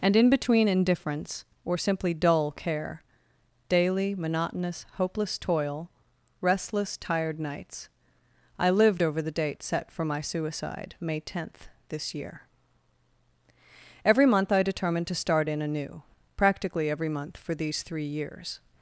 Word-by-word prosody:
And 195 +2 +4
in 235 +3 +9
between 240 -4 +5
indifference, 180 -6 0 0.2
or 175 +1 -1
simply 185 -1 0
dull 160 -2 +3
care, 155 +1 -5 0.7
daily 185 +2 +3
monotonous, 170 +1 -3
hopeless 190 +2 -1
toil, 155 -1 -2 0.5
restless, 195 +2 0
tired 160 -2 -2
nights. 145 -2 -8 0.7
I 180 +1 +4
lived 200 -2 +5
over 160 -1 +1
the 160 +1 -4
date 150 -2 -2
set - - -3
for 165 - -3
my 150 0 -2
suicide, 165 +5 -5
May 160 -2 -3
tenth, 165 +1 -9 0.2
this 155 -2 -5
year. - - -9 1.6
Every 230 +8 +8
month 195 -6 +4
I 190 -1 +6
determined 175 -3 -1
to 180 - -3
start 160 -2 +2
in 150 0 -2
anew, 150 0 -5 0.3
practically 190 -5 +2
every 155 +2 -2
month 150 +1 -5
for 165 -2 -5
these 155 -1 -2
three 155 -4 -6
years. 145 0 -7
170 Hz, 135 wpm, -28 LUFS, 155-190 Hz, 1.6 s, in